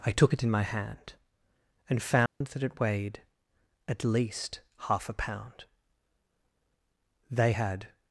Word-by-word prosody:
I 115 - +2
took 140 +7 +7
it 130 - +1
in 115 - +3
my 105 -1 +3
hand, 100 -1 -6 0.8
and 125 -3 +2
found 120 +5 +3
that 140 0 -6
it 130 - -3
weighed 100 -3 -1 0.7
at - - -4
least 115 -1 0 0.3
half - - 0
a - - -5
pound. - - -7 1.6
They 115 -1 +4
had 110 -2 -1
115 Hz, 135 wpm, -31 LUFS, 105-120 Hz, 1.6 s, took